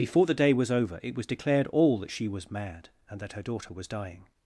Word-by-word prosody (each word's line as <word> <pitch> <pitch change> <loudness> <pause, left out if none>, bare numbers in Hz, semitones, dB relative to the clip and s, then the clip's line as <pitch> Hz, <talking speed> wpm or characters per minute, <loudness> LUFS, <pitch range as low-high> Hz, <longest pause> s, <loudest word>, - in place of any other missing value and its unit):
Before 175 +2 +5
the 165 - +2
day 145 -2 +5
was 125 -2 +2
over 115 -9 0
it 125 - -6
was 120 -4 -6
declared 140 +2 +1
all 150 -7 +5
that 100 - -10
she 110 - -4
was 100 -3 -8
mad, 100 -5 -10 0.2
and 105 -1 -13
that 100 -1 -11
her 105 -1 -10
daughter 115 -2 -7
was 90 +1 -11
dying. 95 -4 -9
110 Hz, 255 wpm, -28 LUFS, 100-130 Hz, 0.2 s, Before